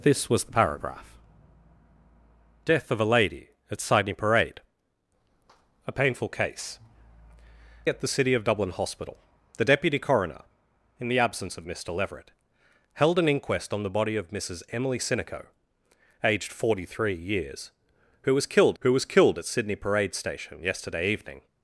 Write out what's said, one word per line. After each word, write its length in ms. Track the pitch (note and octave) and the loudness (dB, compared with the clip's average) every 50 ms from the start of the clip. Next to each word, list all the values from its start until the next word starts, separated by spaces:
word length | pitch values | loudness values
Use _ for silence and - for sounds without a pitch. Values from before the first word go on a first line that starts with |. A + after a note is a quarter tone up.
| - | 6
This 280 | D3+ C#3 - - - | 4 4 4 2 0
was 140 | B2 G2 - | 0 0 0
the 60 | - | 0
paragraph: 680 | - - G#2+ D#2+ D2 D2 - C#2 C2+ - - - - - - - _ - - _ _ _ _ - _ _ _ _ _ _ _ _ _ _ _ _ _ _ _ _ _ _ _ | 4 4 4 4 2 -4 -8 -8 -10 -10 -18 -20 -20 -20 -20 -20 _ -20 -20 _ _ _ _ -20 _ _ _ _ _ _ _ _ _ _ _ _ _ _ _ _ _ _ _
DEATH 240 | - D#3+ D3+ - - | 0 0 0 2 -2
OF 100 | B2 G#2 | 0 0
A 100 | A2 G#2+ | 2 4
LADY 380 | A#2 A#2+ G#2+ E2 D2 C2+ - _ _ _ _ _ | 4 4 4 2 0 -8 -18 _ _ _ _ _
AT 100 | - - | -10 -8
SYDNEY 360 | - - B2+ G#2+ G2+ G2+ F#2 | 0 2 4 4 4 2 -4
PARADE 460 | - G#2+ G#2+ A2+ A2+ E2+ C2+ - - _ _ _ _ _ _ _ _ _ _ _ _ _ _ _ _ _ _ - _ _ _ _ _ _ | -2 0 2 4 4 2 0 -4 -16 _ _ _ _ _ _ _ _ _ _ _ _ _ _ _ _ _ _ -20 _ _ _ _ _ _
A 60 | - | -8
PAINFUL 380 | - - C3+ C#3 B2+ - A#2 G2+ | -2 0 0 0 0 -2 -6 -6
CASE 500 | - - G#2+ D#2+ - - - - - - - - - - - - - - - - - - - - - - - - - - - | -2 -2 -4 -4 -4 -10 -12 -12 -14 -16 -20 -20 -20 -20 -20 -20 -20 -20 -20 -20 -20 -20 -20 -20 -20 -20 -20 -20 -20 -4 -4
At 140 | D#3 C#3 - | -4 -2 -2
the 80 | - B2 | -4 -2
City 260 | - - C3 B2+ B2+ | 0 0 2 2 2
of 80 | A#2+ | 2
Dublin 280 | G2+ A#2 A2 G2 G2+ F#2 | 2 0 0 0 0 -4
Hospital 480 | F2 - F#2+ - - _ - - - _ _ _ _ _ _ _ - - | -2 -4 -4 -4 -6 _ -12 -14 -14 _ _ _ _ _ _ _ -4 -2
the 60 | C#3 | 4
Deputy 360 | B2 C#3 C#3+ - E3+ C#3 C#3 | 4 4 4 2 -2 -2 -2
Coroner 420 | - - C#3 A2 F#2 E2 C2 A#1+ - _ _ _ _ _ _ _ _ _ _ _ | 0 2 2 2 2 -2 -6 -14 -20 _ _ _ _ _ _ _ _ _ _ _
(in 80 | B2+ | -4
the 140 | A#2 B2 B2 | -2 2 2
absence 360 | A#2+ A#2 - - G2 F2+ - | 2 2 0 -6 -10 -10 -10
of 120 | - E2+ | -12 -10
Mister 260 | F2 F2 - - - | -10 -10 -10 -8 -6
Leverett) 380 | E2+ F2+ G2 - - - - _ _ _ _ _ _ _ _ _ _ _ _ _ _ | -4 -4 -4 -4 -6 -16 -18 _ _ _ _ _ _ _ _ _ _ _ _ _ _
held 240 | - C#3+ D#3+ F3 F#3 | 2 2 4 4 4
an 100 | E3+ D3+ | 2 2
inquest 460 | C#3+ C#3 - - G#2 F2 - - A2 | 2 0 0 -2 -4 -4 -2 -4 -4
on 80 | G#2 | -4
the 80 | G#2 G2 | -4 -2
body 260 | F#2 G#2+ A2 G#2+ A2 | 0 0 0 0 -2
of 160 | G#2+ F#2 E2+ | -4 -4 -4
Missus 300 | G#2 G2 - - F#2 E2 - - | -8 -8 -8 -8 -10 -12 -12 -8
Emily 280 | - A#2 C3 C3+ B2+ A2 | -6 -4 -2 -2 -4 -4
Sinico, 460 | - - C3 G#2+ F#2+ - - - - _ _ _ _ _ _ _ _ _ _ _ _ _ _ _ - | -2 -2 -4 -4 -4 -6 -10 -14 -14 _ _ _ _ _ _ _ _ _ _ _ _ _ _ _ 0
aged 300 | A2+ G#2+ G2 - - - | 2 2 0 -2 -8 -8
forty 320 | - - A2+ G#2+ F#2+ F2 | -2 0 0 0 0 -4
three 300 | - - - A2+ G#2 F#2+ | -10 -6 -4 -2 -2 -2
years, 540 | E2 E2+ F#2+ G#2+ F#2 D2+ C2+ - - - - _ _ _ _ _ _ _ _ _ _ | -4 -4 -2 -2 -2 -2 -4 -10 -14 -16 -18 _ _ _ _ _ _ _ _ _ _
who 120 | - C3+ C3+ | 0 2 2
was 120 | C#3+ - | 2 0
killed 320 | - - G#3 F#3 A#2+ F2+ - | 2 4 4 6 6 4 2
who 120 | - B2+ | 2 2
was 120 | B2+ C3+ - | 4 4 0
killed 340 | - - G3 F3 A2+ F2 F2 | 4 6 6 6 6 4 2
at 80 | E2 | -6
Sydney 300 | - - B2 A2 G#2 G2 | -4 -4 -4 -2 -2 -6
Parade 380 | - - G2+ G2+ G#2 G#2 F#2+ - | -4 -2 0 0 0 0 0 -4
Station 480 | - - F2+ D2 C#2 - - - D2+ | -6 -6 -8 -8 -8 -12 -14 -14 -4
yesterday 480 | D#2+ F#2 F#2 - - G2 F2 E2 F2 G2 | -4 -4 -4 -4 -8 -6 -4 -2 0 0
evening. 300 | G#2+ - - - C#2 C2 _ _ _ _ | 0 -2 -6 -16 -18 -18 _ _ _ _